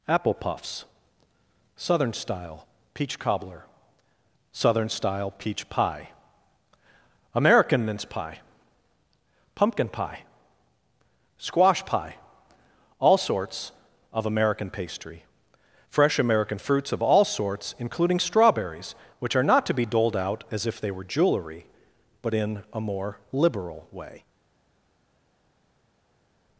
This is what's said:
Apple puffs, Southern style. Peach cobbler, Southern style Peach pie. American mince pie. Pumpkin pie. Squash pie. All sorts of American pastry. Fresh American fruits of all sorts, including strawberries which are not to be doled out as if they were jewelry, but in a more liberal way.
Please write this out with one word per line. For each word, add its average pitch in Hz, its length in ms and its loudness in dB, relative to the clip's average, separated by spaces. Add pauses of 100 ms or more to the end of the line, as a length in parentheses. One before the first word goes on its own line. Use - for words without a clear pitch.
Apple 151 260 2
puffs, - 520 -8 (880)
Southern 143 380 0
style. 87 540 -8 (260)
Peach - 260 -4
cobbler, 92 460 -2 (840)
Southern 113 380 2
style 98 420 -4
Peach - 380 -8
pie. 82 400 -2 (1200)
American 147 520 4
mince 104 180 -6
pie. 82 360 -10 (1160)
Pumpkin 196 320 2
pie. - 360 -8 (1120)
Squash - 480 4
pie. 82 300 -4 (840)
All 170 180 8
sorts - 540 -4 (400)
of 110 140 -2
American 107 440 2
pastry. 85 540 -12 (640)
Fresh 147 300 4
American 110 400 2
fruits 139 340 0
of 95 100 -2
all 151 220 6
sorts, 101 540 -4
including 170 400 0
strawberries 107 800 2 (240)
which 123 160 -2
are 131 80 4
not 247 220 4
to - 80 -2
be 123 120 0
doled 113 300 0
out 98 340 -4
as 107 160 -4
if 113 140 -4
they 104 100 -4
were 92 140 -8
jewelry, 92 640 -2 (560)
but 110 120 -2
in 107 380 -2
a 113 80 -6
more 101 400 -6 (120)
liberal 104 600 0
way. 87 320 -12 (2250)